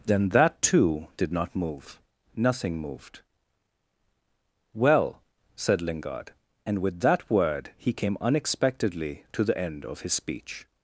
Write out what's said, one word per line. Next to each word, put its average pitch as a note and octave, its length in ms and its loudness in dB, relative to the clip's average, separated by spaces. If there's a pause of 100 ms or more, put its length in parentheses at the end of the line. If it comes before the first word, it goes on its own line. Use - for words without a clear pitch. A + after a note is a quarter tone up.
Then G2+ 240 4
that, C#3 320 4
too, E2 460 2 (100)
did E2 140 0
not E2+ 240 -2
move. D#2+ 460 -6 (320)
Nothing A2 460 -2
moved. C#2 400 -12 (1500)
"Well," A2+ 480 2 (360)
said F#2+ 240 2
Lingard, D2+ 500 -6 (340)
and G#2 140 -2
with F2+ 220 -2
that D#3 280 2
word D#2 480 0
he - 140 -2
came G2+ 300 -2
unexpectedly A2 1120 -2
to A2 100 -2
the G#2+ 140 0
end D#2+ 260 -6
of A#1 180 -10
his F2+ 120 -4
speech. - 540 -10 (160)